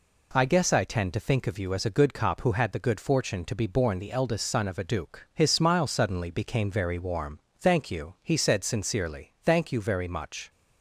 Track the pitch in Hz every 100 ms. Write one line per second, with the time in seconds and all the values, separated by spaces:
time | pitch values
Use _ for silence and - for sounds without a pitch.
0 | _ _ _ 131 131 180 175 135 95 120
1 | 95 104 - 135 120 104 95 95 117 120
2 | 143 - 101 85 127 104 117 107 123 104
3 | - 135 - 95 82 104 110 131 127 92
4 | 101 127 131 107 - 123 101 90 90 107
5 | 76 - - - 151 - 165 180 135 -
6 | 107 90 85 92 - 117 101 101 87 87
7 | 90 85 73 76 _ _ 185 175 - 85
8 | 76 - - 160 - 107 - 113 - 107
9 | 82 71 - _ - 170 160 123 104 95
10 | 90 87 73 - - _ _ _